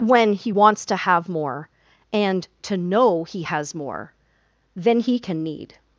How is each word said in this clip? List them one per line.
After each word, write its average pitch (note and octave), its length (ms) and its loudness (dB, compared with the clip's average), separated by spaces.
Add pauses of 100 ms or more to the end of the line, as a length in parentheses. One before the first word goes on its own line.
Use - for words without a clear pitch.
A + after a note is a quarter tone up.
When A3+ 320 4
he G#3 180 -4
wants G#3 360 4
to G3 120 -2
have F3+ 320 0
more, D#3 420 -6 (420)
and G3 340 0 (140)
to G3+ 160 -4
know F3+ 480 2
he F3 180 -10
has D3+ 320 -6
more, B2+ 400 -10 (640)
than A#3 240 2
he A#3+ 220 0
can E3 200 -6
need. D#3+ 340 -10 (240)